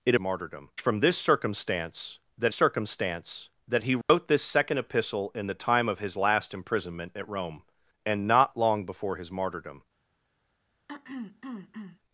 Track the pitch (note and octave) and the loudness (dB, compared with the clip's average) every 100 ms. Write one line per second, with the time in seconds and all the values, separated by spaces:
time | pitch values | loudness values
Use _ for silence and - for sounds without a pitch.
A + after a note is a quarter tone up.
0 | - A#2+ F#2 F#2 E2 D2 C#2+ - B2+ G#2+ | 4 4 2 -2 -6 -12 -16 -2 0 4
1 | D3 F3 - C#3+ A2+ G2+ - F2+ E2 - | 4 4 2 2 2 -4 -2 -2 -4 -8
2 | - - _ - A#2 - D#3 - G#2+ - | -10 -12 _ -2 -2 2 2 2 -6 -4
3 | G2 E2+ - - - _ - A#2+ A#2+ B2+ | -4 -4 -8 -14 -16 _ -2 -2 2 0
4 | - E3+ - D3 - - - C#3 A#2+ A#2+ | 4 2 4 2 4 0 2 -2 0 -2
5 | - G#2 G2+ A2+ G2+ F#2 - A#2+ A#2 F#2+ | 0 -4 -4 -4 -6 -4 2 2 2 -2
6 | G2+ F#2+ G2+ G#2 - G2 F#2 A2 F2+ E2+ | -4 0 4 2 0 -10 -4 -4 -4 -10
7 | E2+ G#2 G2 G2 F2 D#2 _ _ _ _ | -10 -10 -8 -6 -6 -8 _ _ _ _
8 | G#2+ G#2 G#2 A#2+ C3+ - A2+ G#2+ F#2 F#2 | -2 0 4 6 6 4 2 2 -2 -6
9 | G2+ E2+ E2 F#2+ F#2 E2+ D2+ C#2+ _ _ | -4 -4 -6 -4 -4 -4 -12 -16 _ _
10 | _ _ _ _ _ _ _ _ - C#4+ | _ _ _ _ _ _ _ _ -16 -16
11 | - C4 G3+ - C4+ A3 F3 A3 G3 E3 | -12 -10 -10 -12 -12 -12 -12 -14 -14 -16
12 | _ | _